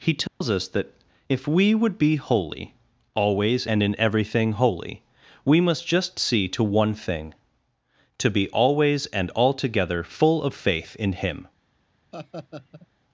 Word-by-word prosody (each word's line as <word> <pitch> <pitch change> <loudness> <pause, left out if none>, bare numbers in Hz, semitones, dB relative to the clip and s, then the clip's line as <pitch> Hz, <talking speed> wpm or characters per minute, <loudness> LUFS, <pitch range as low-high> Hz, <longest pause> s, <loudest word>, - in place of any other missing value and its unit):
He 165 - +1
tells - - -5
us - - -1
that - - -4 0.3
if 135 -1 -2
we 190 +8 +4
would 220 -3 +1
be 155 0 +3
holy, 115 - -3 0.4
always 105 +4 +1
and 110 -3 0
in 100 0 0
everything 110 0 +1
holy, 110 -5 -2 0.4
we 155 +5 +6
must 170 -1 0
just 180 +2 0
see 100 -7 +1
to 115 - -2
one 110 0 +2
thing: 80 -7 -7 0.8
to - - +2
be 100 -1 0
always 145 +3 +2
and 95 -4 -4
altogether 115 -9 0
full 155 - +2
of 140 -1 -3
faith 80 -4 -3
in 100 -4 -2
Him. 90 -3 -6
115 Hz, 140 wpm, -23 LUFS, 100-145 Hz, 0.8 s, we